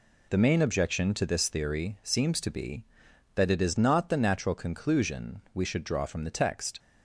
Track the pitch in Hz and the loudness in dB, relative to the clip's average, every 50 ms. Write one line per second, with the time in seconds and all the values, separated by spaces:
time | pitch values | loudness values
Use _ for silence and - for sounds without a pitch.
0 | _ _ _ _ _ _ - 95 110 131 160 165 160 120 - 95 87 82 - - | _ _ _ _ _ _ 4 4 6 6 6 4 2 2 2 0 0 0 0 0
1 | 90 95 107 - 98 82 85 85 - - - 80 76 73 76 78 80 90 104 - | 0 0 0 0 0 0 0 -2 -2 -2 -2 -2 -2 -2 -2 -2 -4 -6 -8 -10
2 | _ - - 117 135 165 160 - - - 73 - - 62 73 117 - _ _ _ | _ -2 -2 0 0 0 -2 -2 -4 -6 -6 -6 -8 -8 -10 -12 -14 _ _ _
3 | - - - _ _ _ _ - 95 87 95 85 92 87 85 - 110 127 147 170 | -20 -20 -20 _ _ _ _ 0 2 2 4 2 2 0 2 2 4 4 4 2
4 | 170 - 165 147 117 101 95 - - 98 85 - - 87 82 - - 151 160 147 | 2 0 0 2 2 2 2 0 0 -4 -4 -2 -4 -6 -6 -4 -2 0 2 2
5 | 107 85 73 62 58 58 80 101 _ - _ 92 92 - - 87 76 - 82 71 | 2 0 -4 -8 -10 -10 -12 -14 _ -10 _ -4 -4 -2 -4 -6 -4 -2 -2 -2
6 | 71 - - 80 78 80 - - 135 104 - - - - - - _ _ _ _ | -2 -4 -4 -6 -6 -6 -2 -2 -2 -2 -2 -6 -10 -12 -12 -12 _ _ _ _